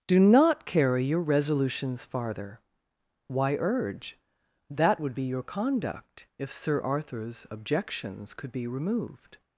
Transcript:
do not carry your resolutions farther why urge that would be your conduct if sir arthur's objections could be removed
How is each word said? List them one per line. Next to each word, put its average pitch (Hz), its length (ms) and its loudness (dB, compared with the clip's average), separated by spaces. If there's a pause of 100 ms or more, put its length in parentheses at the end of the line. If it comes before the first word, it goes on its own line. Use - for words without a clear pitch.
do 185 120 6
not 247 460 8
carry 131 400 2
your 156 160 0
resolutions 143 840 0
farther 110 540 -6 (680)
why 135 320 0
urge 175 580 -4 (520)
that 160 320 2
would 139 160 -4
be 135 80 -4
your 127 200 -4
conduct 202 840 -6 (100)
if 135 140 -6
sir - 300 -2
arthur's 123 680 -6
objections 107 880 -6
could 123 180 -12
be 120 140 -4
removed 151 720 -6 (180)